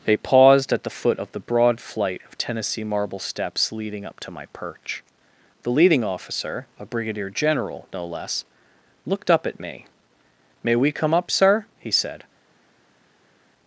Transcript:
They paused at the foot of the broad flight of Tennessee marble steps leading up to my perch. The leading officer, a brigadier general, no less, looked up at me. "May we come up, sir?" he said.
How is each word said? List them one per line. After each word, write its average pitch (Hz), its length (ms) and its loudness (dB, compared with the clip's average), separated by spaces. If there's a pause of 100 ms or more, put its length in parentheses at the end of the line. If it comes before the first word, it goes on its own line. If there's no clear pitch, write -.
They 107 120 4
paused 135 560 6
at 113 100 0
the 127 60 -4
foot - 300 0
of 101 120 -8
the 104 80 -8
broad 120 400 2
flight 95 460 -4
of - 120 -20
Tennessee 113 460 -6
marble 104 360 -2
steps - 520 -4
leading 104 340 -6
up - 160 -14
to - 100 -12
my 73 220 -10
perch. - 500 -12 (600)
The 123 60 -2
leading 147 340 4
officer, 95 640 -6 (140)
a 104 80 -12
brigadier 107 420 -4
general, 104 640 -2
no 90 120 -6
less, 85 380 -8 (640)
looked 185 240 -2
up 170 160 2
at - 140 -6
me. 85 280 -10 (760)
"May 117 120 4
we 135 140 2
come 151 240 0
up, 175 160 0
sir?" 202 360 4 (140)
he 113 120 -6
said. - 320 -2 (1400)